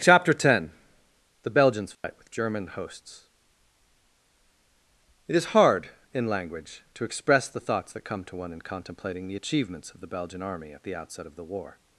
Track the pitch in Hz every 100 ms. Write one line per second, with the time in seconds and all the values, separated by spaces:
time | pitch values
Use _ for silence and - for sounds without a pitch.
0 | - 175 - 147 143 110 80 - _ _
1 | _ _ _ _ - 113 135 107 98 -
2 | 82 - _ - 113 107 87 - 82 -
3 | - - _ _ _ _ _ _ _ _
4 | _ _ _ _ _ _ _ _ _ _
5 | _ _ - 165 - 220 170 98 - -
6 | _ 131 117 98 85 82 78 - _ -
7 | 113 - - 139 - 120 - 104 - 110
8 | - 104 92 90 90 82 - 95 90 90
9 | 98 90 92 98 - 156 104 85 - -
10 | 87 90 87 90 95 87 78 71 104 87
11 | 76 - 80 76 82 98 71 - _